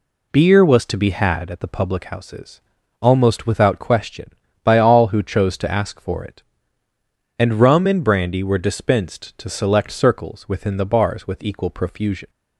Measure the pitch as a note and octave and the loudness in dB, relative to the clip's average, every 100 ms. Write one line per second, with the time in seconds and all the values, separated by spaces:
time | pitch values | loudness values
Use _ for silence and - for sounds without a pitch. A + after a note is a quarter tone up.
0 | _ _ _ C#3+ F3 G3 F3+ A#2+ - G2+ | _ _ _ 2 6 6 6 4 2 -2
1 | G2+ E2 G2 E2 F2+ F2 F#2 - F#2 F#2 | -2 0 -2 -2 -8 -10 -10 -6 -4 -6
2 | - F#2+ - - - - _ _ _ _ | -8 -16 -14 -18 -18 -20 _ _ _ _
3 | A#2+ C3 A#2+ - - A2 G2+ - - A2+ | 2 4 2 0 -4 2 2 0 -2 -2
4 | - - - _ _ _ - A2+ A2+ A#2+ | -2 -16 -20 _ _ _ 2 4 6 4
5 | A2+ G#2 - G#2+ F#2+ - - G2 G2+ - | 4 -2 -2 0 0 -2 -6 -4 -6 -10
6 | - F2 E2+ _ _ _ _ _ _ _ | -10 -10 -12 _ _ _ _ _ _ _
7 | _ _ _ - A#2+ G#2+ B2+ D#3+ F#3+ G3 | _ _ _ -2 -2 4 4 4 2 0
8 | A2 G2 F2 F#2 F#2+ G2 G2+ - - B2 | 0 0 -2 -4 -2 -2 -2 -4 -2 -2
9 | E2+ - - - - - G2+ G#2 - - | -2 -12 -20 -16 -14 -6 0 0 -2 0
10 | B2+ - E2+ - - F#2 G#2+ G2 G2 A2+ | 0 0 -10 -14 -10 -6 -6 -4 -2 0
11 | F#2 - - F#2 G#2 - F#2 - F2+ - | 0 -4 -10 -8 -8 -6 -8 -6 -8 -4
12 | G#2 F#2+ - _ _ | -6 -6 -12 _ _